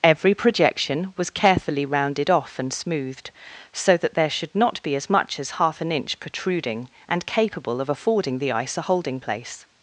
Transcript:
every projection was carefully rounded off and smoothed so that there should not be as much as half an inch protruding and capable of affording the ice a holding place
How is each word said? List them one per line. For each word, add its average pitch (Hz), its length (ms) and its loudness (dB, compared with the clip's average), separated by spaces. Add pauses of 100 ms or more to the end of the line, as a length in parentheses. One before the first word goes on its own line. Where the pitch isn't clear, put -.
every 175 300 6
projection 185 800 2
was 180 140 -4
carefully 165 560 2
rounded 143 440 0
off - 280 2
and 131 160 -4
smoothed 139 560 -6 (420)
so - 260 4
that - 180 -2
there 156 160 2
should - 240 -6
not 226 260 2
be 143 140 -2
as 139 160 -4
much - 280 2
as 135 120 -8
half 165 280 0
an 165 120 -2
inch 139 280 -4
protruding 127 680 -4 (180)
and 175 200 -2
capable 127 520 -2
of 131 80 -2
affording 147 520 0
the 135 120 -2
ice 113 260 -4
a 170 40 -4
holding 160 380 -2
place 120 480 -8 (180)